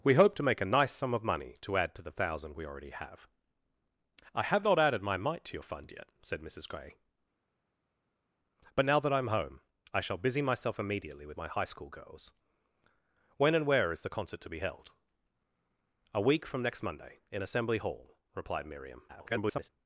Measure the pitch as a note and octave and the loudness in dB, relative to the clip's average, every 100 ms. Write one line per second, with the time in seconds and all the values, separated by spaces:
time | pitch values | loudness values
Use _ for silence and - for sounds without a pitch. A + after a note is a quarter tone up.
0 | C#3+ C3 G3+ - C#3+ A2+ F#2+ B2+ C#3 - | 8 8 8 6 0 2 2 4 4 0
1 | C3 A#2+ A2 D#2+ C2 - - F#2+ E2+ - | -2 0 0 0 -2 -12 0 2 2 -4
2 | D#2+ - F2+ D#2+ D#2 D2+ D2+ C#2 C#2 - | -12 -2 -2 -2 -6 -10 -10 -10 -12 -12
3 | - F#2 - _ _ _ _ _ _ _ | -12 -14 -20 _ _ _ _ _ _ _
4 | _ - - - - G3+ G#3 E3 D3+ A2+ | _ -18 -6 -2 2 4 6 6 6 4
5 | G2+ F#2 A#2+ E3 - D#2 - D2 D2+ - | 2 2 0 -2 -8 -10 -8 -10 -10 -16
6 | - _ - D#2 D#2 - - D#2+ C2 - | -18 _ -8 -6 -6 -12 -10 -12 -12 -20
7 | _ _ _ _ _ _ _ _ _ _ | _ _ _ _ _ _ _ _ _ _
8 | _ _ _ _ _ _ - - C3+ D3 | _ _ _ _ _ _ -4 0 4 4
9 | C#3+ C3+ B2+ G#2+ C#2+ C#2 _ _ - G2 | 4 2 2 0 0 -8 _ _ -4 -4
10 | - F#2 B2+ B2+ C#3 B2 A#2+ G#2+ G2+ G#2 | -2 -2 0 0 0 0 -2 -2 -2 -2
11 | D#2 C#2+ D2 D2+ D#2+ - F#2 - D2 - | -4 -14 -12 -8 -4 -2 -2 -6 -12 -14
12 | - - - _ _ _ _ _ _ _ | -16 -14 -14 _ _ _ _ _ _ _
13 | _ _ _ _ C#3+ D#3+ D3 C3+ F2+ D#2+ | _ _ _ _ 4 4 4 4 4 -2
14 | - - F#2+ - - D#2+ F2+ - - _ | -4 -6 -6 -8 -10 -6 -6 -6 -20 _
15 | _ _ _ _ _ _ _ _ _ _ | _ _ _ _ _ _ _ _ _ _
16 | _ G#2+ G#2+ D#3 - C3 A#2+ - G2+ D2+ | _ 2 4 2 0 -4 -4 -4 -6 -8
17 | - - _ G#2 F#2+ B2 A#2 A2+ G2+ A#1+ | -14 -20 _ -6 -2 -2 0 0 -2 -6
18 | B1 _ _ - - E2 D2 C#2+ C2+ B1 | -14 _ _ -12 -4 -6 -4 -10 -12 -16
19 | _ G2+ - A2 G#2 C#3 - _ | _ -18 -6 -2 0 -2 -8 _